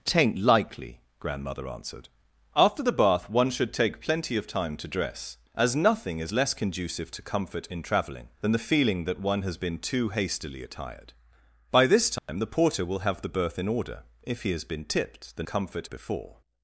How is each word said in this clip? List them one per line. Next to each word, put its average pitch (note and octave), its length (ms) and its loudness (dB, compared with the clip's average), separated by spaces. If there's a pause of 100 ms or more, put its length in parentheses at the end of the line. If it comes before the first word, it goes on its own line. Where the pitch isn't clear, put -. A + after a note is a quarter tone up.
"'Tain't C#3+ 360 2
likely," G2+ 600 2 (200)
Grandmother C#2 480 -4
answered. A#1+ 420 -10 (460)
"'After G3 260 6
the A#3+ 100 2
bath G#2 380 4
one B2 220 2
should B2 200 0
take - 300 0
plenty D#3+ 340 -2
of G#2 120 0
time E2 300 -2
to - 100 -10
dress, D#2 500 -4 (180)
as A#2+ 200 2
nothing D3+ 440 0
is D#2+ 120 -4
less C3 220 0
conducive F2+ 580 -4
to - 100 -12
comfort F2+ 460 -4
in F2 140 -8
travelling C#2+ 480 -2 (120)
than G#2 100 2
the A2+ 80 2
feeling A2+ 460 2
that F2+ 140 -2
one G2 240 0
has F#2 140 -4
been E2+ 200 -4
too A#2+ 320 -2
hastily E2+ 540 -4
attired. - 500 -12 (560)
By B2+ 160 8
this G#3 240 4
time, - 300 -6
the A2 80 0
porter D#3 380 2
will F#2 140 -2
have F#2+ 220 0
the F#2+ 80 -4
berth F2 300 0
in F#2 80 -2
order, A2 360 -4 (200)
if - 200 -6
he G2+ 80 0
has E2 120 -2
been D#2 220 -6
tipped - 500 -4
the E2+ 80 -6
comfort F2 460 -4
before.'" B1+ 500 -8 (260)